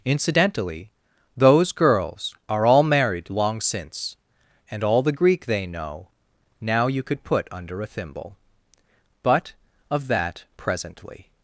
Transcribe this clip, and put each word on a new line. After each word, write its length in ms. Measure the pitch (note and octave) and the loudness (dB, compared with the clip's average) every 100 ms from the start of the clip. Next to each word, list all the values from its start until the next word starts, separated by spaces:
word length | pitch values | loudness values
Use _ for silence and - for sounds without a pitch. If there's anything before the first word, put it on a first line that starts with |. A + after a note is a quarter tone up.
Incidentally, 840 | - D3 - D#3+ G3 D#3+ F#2 D#2+ F#2+ _ _ _ _ - | -2 -2 0 2 0 -2 -6 -8 -14 _ _ _ _ 4
those 360 | C3 D3+ F3+ | 6 8 4
girls 640 | - D#3+ G#2+ D#2+ - - - - | 2 2 2 0 -8 -14 -14 -6
are 180 | G#2+ A2+ | 0 6
all 160 | C3+ | 6
married 480 | D#3 C#3+ B2 F2+ - | 4 2 0 -4 -6
long 300 | G2 G#2 A2 | -2 -2 -2
since, 560 | - G2+ C#2+ - - - _ _ _ _ _ | -6 -6 -10 -14 -14 -16 _ _ _ _ _
and 140 | G#2+ | -4
all 180 | G#2 A#2 | 2 2
the 100 | C#3+ | 2
Greek 340 | C#3+ F3+ F3+ - | 2 2 2 -2
they 200 | G#2 F#2 | -4 -4
know 420 | E2+ D#2 D2+ F#2 _ _ _ _ _ | -8 -8 -10 -18 _ _ _ _ _
now 260 | A2 A2+ B2 | -2 0 0
you 160 | C3+ | -2
could 220 | C3 C3 | -4 -8
put 240 | - C3 - | -2 -4 -2
under 300 | F#2 F2 F#2 | -14 -10 -10
a 60 | G#2+ | -8
thimble. 500 | - E2+ C#2 G2+ G#2 _ _ _ _ _ _ _ _ | -10 -10 -12 -16 -18 _ _ _ _ _ _ _ _
But 320 | B2+ D3 - _ _ _ _ | 0 0 0 _ _ _ _
of 180 | D3 C3 | -6 -2
that 360 | G#2+ E2+ - _ - | -4 -4 -10 _ -8
presently. 760 | - F2+ E2 - - - _ _ | -6 -6 -8 -14 -18 -18 _ _